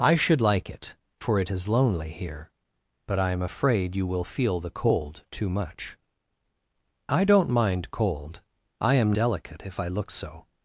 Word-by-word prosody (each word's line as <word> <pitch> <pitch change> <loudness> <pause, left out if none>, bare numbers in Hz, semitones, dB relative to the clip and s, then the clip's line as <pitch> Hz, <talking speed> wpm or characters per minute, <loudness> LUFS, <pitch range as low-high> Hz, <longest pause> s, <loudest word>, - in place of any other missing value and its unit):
'I 165 - +7
should 160 -3 +4
like 105 -4 +3
it, - - -12 0.2
for 105 -3 +1
it 95 +1 -1
is 95 0 -3
lonely 105 -9 +2
here; 80 -2 -9 0.6
but 100 - -1
I 95 -1 +2
am 90 0 -2
afraid 95 -1 0
you 95 -1 -1
will 90 -1 -2
feel 100 -2 -1
the 85 0 -8
cold 75 -2 -1
too 105 - -3
much.' 95 +1 -5 1.1
'I 145 +8 +3
don't 200 -2 +6
mind 100 -7 +1
cold. 85 -8 -3 0.4
I 135 - +4
am 110 -5 +4
delicate, 100 -7 -1
if 95 -3 -10
I 85 - -2
look 95 +3 -4
so. - - -7
95 Hz, 175 wpm, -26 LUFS, 90-115 Hz, 1.1 s, I